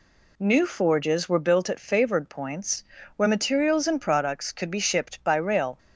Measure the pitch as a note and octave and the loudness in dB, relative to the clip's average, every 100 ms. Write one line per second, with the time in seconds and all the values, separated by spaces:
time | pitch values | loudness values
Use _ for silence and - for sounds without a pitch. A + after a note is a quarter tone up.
0 | _ _ _ _ G3+ B3+ F4 - F3 D#3 | _ _ _ _ 2 2 2 0 2 2
1 | D#3 E3 E3+ F3 D#3 F3 F3+ - - G3+ | 2 -2 0 0 4 2 2 -8 -2 0
2 | A#3+ F3+ C#3+ - C3+ D#3 - - - - | 2 0 -4 -10 -8 -8 -6 -8 -8 -20
3 | - - G#3 G#3+ - C#4 D4+ D#4 D4+ D4+ | -18 0 0 2 0 2 2 2 0 -2
4 | - D3 C#3+ C#3 - - F3 G3+ - F3 | 0 0 0 -6 -10 -8 -6 -4 -2 -2
5 | - - - D#3 F3 G#3 C3 B2+ _ | -4 -6 0 0 2 0 -2 -8 _